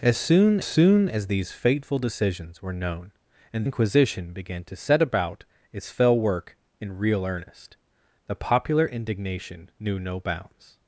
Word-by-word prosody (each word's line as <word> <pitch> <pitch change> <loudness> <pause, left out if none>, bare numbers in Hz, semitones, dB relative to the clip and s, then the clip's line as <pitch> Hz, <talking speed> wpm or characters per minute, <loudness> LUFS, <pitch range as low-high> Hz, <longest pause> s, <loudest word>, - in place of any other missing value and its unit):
As 120 -1 +4
soon 195 - +5
soon 195 +5 +6
as 105 - -4
these 95 -3 -2
fateful 140 +2 0
decisions 95 -8 -3
were 95 -1 -7
known, 90 +1 -6 0.4
and 110 +1 -3
Inquisition 115 -7 +1
began 90 -1 -9
to 90 - -14
set 145 - +3
about 165 -6 0 0.3
its - - -11
fell 120 -1 +5
work 100 -6 -3 0.2
in 100 -3 -9
real 105 -2 0
earnest, 90 -2 -9 0.5
the - - -5
popular 150 +6 +2
indignation 95 - -7
knew 100 -3 -4
no 90 0 -6
bounds. 95 - -9
105 Hz, 150 wpm, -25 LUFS, 90-125 Hz, 0.5 s, soon